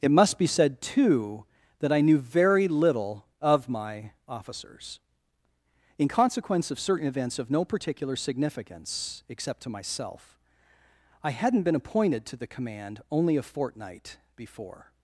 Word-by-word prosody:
It 140 -1 +3
must 195 +7 +7
be 175 - +3
said, 140 -5 +3
too, 110 - +2 0.3
that 150 -1 0
I 150 -1 +5
knew 155 +1 +7
very 180 +9 +4
little 115 - 0
of 150 -4 +3
my 105 -2 -7 0.2
officers. - - -12 1.0
In 145 -2 +2
consequence 230 - +1
of 140 - -6
certain 180 -6 0
events 130 -2 -3
of 135 -3 -6
no 160 +5 +1
particular 150 -9 -4
significance, 135 - -5
except - - -8
to - - -10
myself, 60 - -8 0.8
I 150 - -2
hadn't 240 - +1
been 170 -3 +2
appointed 210 - 0
to 115 +6 -11
the - - -10
command 105 -4 -10
only 160 +1 +2
a 140 - 0
fortnight 110 -10 -9 0.2
before. - - -16
145 Hz, 145 wpm, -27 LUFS, 115-170 Hz, 1.0 s, must